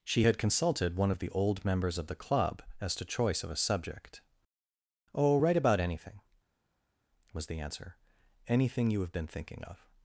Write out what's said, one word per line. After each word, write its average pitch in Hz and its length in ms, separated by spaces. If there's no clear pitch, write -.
She - 200
had 113 180
consulted 104 580
one 98 140
of 92 100
the 90 100
old 98 360
members 92 320
of 80 100
the - 80
Club - 480
as 95 160
to - 100
choice - 380
of 85 80
a 78 40
subject. - 640
"Oh, 143 240
write 160 220
about 123 220
anything," 87 420
was 80 140
the 80 120
answer, 76 380
"anything 120 420
you 104 120
have 87 100
been 80 160
thinking - 360
of." - 240